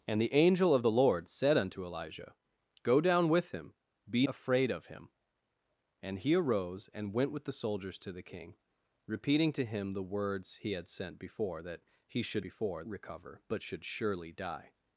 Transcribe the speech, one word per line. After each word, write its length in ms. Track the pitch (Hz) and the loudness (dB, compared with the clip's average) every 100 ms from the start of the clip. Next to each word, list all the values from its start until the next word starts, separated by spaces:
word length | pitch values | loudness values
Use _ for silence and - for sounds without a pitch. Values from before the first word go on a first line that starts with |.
| - | 0
And 140 | 107 | 0
the 120 | 117 | 4
angel 400 | 143 170 180 185 | 6 6 6 4
of 100 | 135 | 6
the 100 | 117 | 6
Lord 360 | 113 131 90 85 | 6 6 4 -4
said 300 | - 135 151 | 0 4 4
unto 280 | 95 98 90 | 2 -4 -8
Elijah, 480 | 85 80 80 82 _ _ _ _ _ | -6 -8 -12 -16 _ _ _ _ _
"Go 180 | - 131 | 4 4
down 280 | 175 175 170 | 6 4 4
with 220 | 170 170 | 4 2
him; 220 | 85 76 _ _ _ - | -10 -10 _ _ _ -4
be 180 | 120 135 | 2 2
afraid 420 | - - 127 127 | 0 0 2 2
of 180 | 85 - | -2 -8
him." 220 | - - _ _ _ _ _ _ _ _ _ | -16 -16 _ _ _ _ _ _ _ _ _
And 180 | 95 95 | -8 -4
he 140 | 110 | 2
arose 560 | 180 151 104 90 95 - | 2 2 0 0 -8 -12
and 200 | 104 104 | -8 -4
went 180 | 107 135 | 0 -2
with 120 | 143 | -2
the 80 | - | -8
soldiers 460 | - 110 104 95 - | -6 -4 -4 -6 -10
to 120 | 104 | -12
the 100 | 90 | -12
king, 340 | - 90 82 - _ _ _ _ - | -14 -16 -16 -20 _ _ _ _ -8
repeating 460 | 107 - 151 160 | -4 2 2 2
to 120 | 143 117 | 0 -2
him 260 | 107 98 | -2 -4
the 100 | 98 | -4
words 540 | 92 101 101 98 92 - | -4 -4 -2 -4 -8 -10
he 160 | 110 | -6
had 160 | 92 85 | -6 -8
sent 300 | - 90 82 | -10 -10 -10
before, 440 | 92 - 104 82 | -14 -4 -4 -4
that 200 | 87 82 _ _ _ | -10 -12 _ _ _
he 140 | 123 | -4
should 240 | 113 107 | -2 -4
before 440 | 92 - 107 82 87 | -6 -6 -4 -4 -8
recover, 540 | 98 - 82 71 76 _ | -10 -10 -14 -14 -20 _
but 160 | 104 | -6
should 220 | - 85 | -6 -10
surely 460 | - - 110 92 82 | -8 -4 -2 -2 -8
die. 400 | 82 92 76 - _ _ | -8 -8 -8 -12 _ _